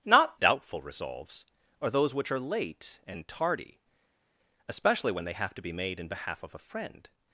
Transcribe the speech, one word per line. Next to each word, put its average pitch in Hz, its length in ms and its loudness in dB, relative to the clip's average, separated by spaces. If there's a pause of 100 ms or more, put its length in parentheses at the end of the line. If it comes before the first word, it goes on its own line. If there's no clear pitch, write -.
Not 277 360 6
doubtful 98 420 4
resolves 67 640 -8 (360)
are 151 80 0
those 139 240 4
which 139 180 -2
are 135 80 -2
late 127 680 -6
and 87 200 -12
tardy, - 520 -4 (880)
especially - 440 2
when 87 120 -4
they 85 80 -6
have 95 220 -4
to - 80 -12
be 87 100 -6
made 90 280 -4
in 87 80 -8
behalf 82 340 -8
of 85 120 -16
a - 40 -16
friend. - 500 -12 (260)